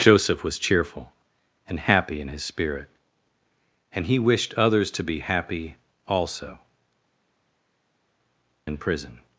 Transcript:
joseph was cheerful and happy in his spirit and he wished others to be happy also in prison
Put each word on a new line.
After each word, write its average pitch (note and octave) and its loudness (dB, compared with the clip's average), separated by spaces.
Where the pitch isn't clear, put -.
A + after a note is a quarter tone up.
joseph G2+ 6
was D#2 -4
cheerful E2 -2
and E2 -6
happy F2 0
in C#2+ -10
his D2 -10
spirit C#2+ -6
and F2 -4
he B2+ 2
wished A#2 2
others A2 4
to - -6
be D#2+ -4
happy E2 -4
also E2+ -4
in D2+ -6
prison C#2+ -6